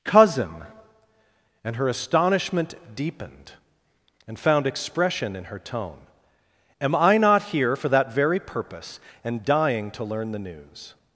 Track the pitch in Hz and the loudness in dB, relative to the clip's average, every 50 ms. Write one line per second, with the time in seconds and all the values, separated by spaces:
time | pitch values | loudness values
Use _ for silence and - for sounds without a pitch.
0 | _ - - 214 220 196 151 135 104 78 82 - - - - - - - _ _ | _ 8 8 8 8 8 4 -4 -4 -6 -8 -14 -16 -18 -20 -20 -20 -20 _ _
1 | _ _ _ _ _ _ _ _ _ _ _ _ - 113 117 120 135 131 120 - | _ _ _ _ _ _ _ _ _ _ _ _ -10 -8 -4 -2 -2 -2 -2 -4
2 | - - - 156 170 185 196 185 - - 190 175 165 170 - - - - 107 117 | -4 2 2 4 4 4 2 0 0 -2 -2 -2 -2 -4 -8 -18 -20 -14 -8 -6
3 | 143 165 - - 101 - 69 69 69 - - _ _ _ _ _ _ _ _ _ | -6 -6 -6 -8 -14 -14 -14 -20 -20 -20 -20 _ _ _ _ _ _ _ _ _
4 | _ _ _ _ _ - 110 - - 160 151 147 135 135 135 - - - - 165 | _ _ _ _ _ -16 -16 0 2 4 4 4 2 0 -4 -4 -10 -6 -2 0
5 | 175 185 - - 131 104 95 92 90 - 107 95 - - - 117 101 85 71 67 | 0 0 0 -4 -6 -6 -6 -8 -10 -12 -14 -14 -12 -8 -8 -6 -6 -8 -10 -16
6 | 71 _ _ _ _ _ _ _ _ _ _ _ _ _ _ _ 123 139 156 151 | -20 _ _ _ _ _ _ _ _ _ _ _ _ _ _ _ -2 -2 0 4
7 | 165 185 208 220 214 208 208 202 202 - - 151 131 117 135 135 - 139 131 135 | 4 4 4 6 6 4 4 4 2 -2 -2 0 0 0 0 -2 0 2 2 2
8 | 131 120 110 139 143 156 175 190 - - - 117 104 - 90 85 - - - - | 2 2 0 0 0 0 0 -2 -6 -6 -8 -8 -8 -8 -12 -16 -16 -16 -18 -20
9 | - - - _ - 117 120 117 101 139 143 156 156 147 120 110 104 104 - - | -20 -20 -20 _ -6 -6 -6 -4 0 0 2 2 2 0 0 -2 -4 -8 -8 -10
10 | 117 104 110 110 110 110 107 104 98 92 82 76 71 71 - - - - - _ | -8 -6 -6 -6 -6 -6 -8 -8 -8 -10 -12 -14 -18 -20 -20 -20 -20 -20 -20 _
11 | _ _ _ | _ _ _